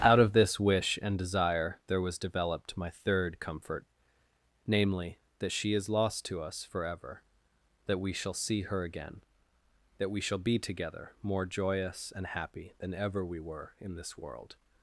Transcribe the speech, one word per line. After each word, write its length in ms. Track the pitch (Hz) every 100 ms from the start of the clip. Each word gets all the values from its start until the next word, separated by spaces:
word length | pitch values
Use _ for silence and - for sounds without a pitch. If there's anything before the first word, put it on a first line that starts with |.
Out 160 | 113 117
of 140 | 110
this 260 | 110 104 -
wish 380 | 101 95 - -
and 160 | 104
desire 640 | 98 90 95 87 85 82 - -
there 120 | 92
was 180 | 92 87
developed 580 | 92 90 85 82 - -
my 120 | 87
third 520 | - - 95 87 82
comfort, 440 | - 80 - - - _ _ _ _ _ _ _
namely, 540 | - 104 101 92 87 - _ _
that 100 | 95
she 220 | - 107
is 160 | 104 101
lost 360 | 107 110 - -
to 140 | 90
us 240 | 80 - -
forever, 520 | 95 85 85 62 - _ _ _ _ _ _ -
that 120 | 95
we 140 | 95
shall 200 | 92 98
see 300 | 90 - 107
her 220 | 90 98
again, 360 | 87 82 73 - _ _ _ _ _ _ _ _
that 120 | 98
we 120 | 101
shall 180 | - 98
be 180 | 104 117
together 540 | - 90 82 78 - -
more 240 | 101 95
joyous 680 | 92 101 95 95 92 - -
and 120 | 98 92
happy 480 | - 82 - 90 -
than 160 | 92
ever 300 | 92 101 95
we 160 | 90 85
were 320 | 80 78 78 _
in 160 | 101 85
this 200 | 85 -
world. 380 | 78 58 - - _ _